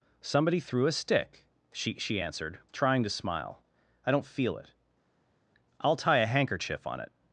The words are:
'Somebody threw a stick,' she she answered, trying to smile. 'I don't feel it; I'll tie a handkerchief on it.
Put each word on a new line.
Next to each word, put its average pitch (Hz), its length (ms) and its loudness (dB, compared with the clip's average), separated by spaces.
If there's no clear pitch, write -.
'Somebody 165 400 2
threw 127 280 0
a 165 40 2
stick,' - 540 -2
she - 280 -4
she 104 200 -2
answered, 82 420 -6
trying 131 320 2
to 104 60 0
smile. 76 540 -6
'I 127 60 2
don't 139 160 0
feel 113 320 -2
it; - 140 -20
I'll 139 160 4
tie 151 220 4
a 110 100 4
handkerchief 110 580 -2
on 62 140 -6
it. - 120 -12